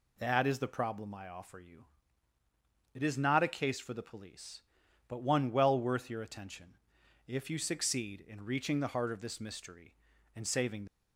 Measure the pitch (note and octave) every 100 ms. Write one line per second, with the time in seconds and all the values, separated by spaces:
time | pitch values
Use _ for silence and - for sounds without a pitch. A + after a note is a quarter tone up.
0 | _ _ A#2 B2 C3+ C3 B2+ - A#2 G#2
1 | G#2 G2+ F#2+ F2+ - F#2+ F2 E2 - _
2 | _ _ _ _ _ _ _ _ _ C3
3 | D3+ C3+ C#3 D#3 E3+ - C#3 A#2+ - A#2+
4 | - G#2+ G2 - - - _ _ _ _
5 | _ B2 B2+ D3 B2+ B2 C3+ C3+ A#2+ B2
6 | - A2+ A2 - G2 - F2+ - _ _
7 | _ _ - B2+ C3 D#3+ - E3 - B2+
8 | G#2+ G2 - G#2 G2+ C3 - D3 C#3 B2
9 | A#2+ G#2+ A2+ - G#2+ - - F2 D#2+ _
10 | _ _ _ A2 A2 C3+ B2 G#2+ G2+ _
11 | _